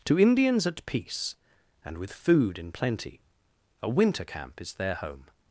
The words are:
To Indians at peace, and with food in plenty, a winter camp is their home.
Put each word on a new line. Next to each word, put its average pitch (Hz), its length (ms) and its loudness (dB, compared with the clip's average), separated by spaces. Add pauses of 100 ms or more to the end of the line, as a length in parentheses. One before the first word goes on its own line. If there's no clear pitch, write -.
To 160 140 4
Indians 247 460 4
at 170 200 -4
peace, - 500 -6 (500)
and 82 120 -8
with 92 140 -8
food 131 460 2
in 85 140 -10
plenty, - 520 -6 (640)
a 98 60 -4
winter 180 360 2
camp - 360 -12
is - 120 -10
their 95 220 -2
home. 71 320 -8 (260)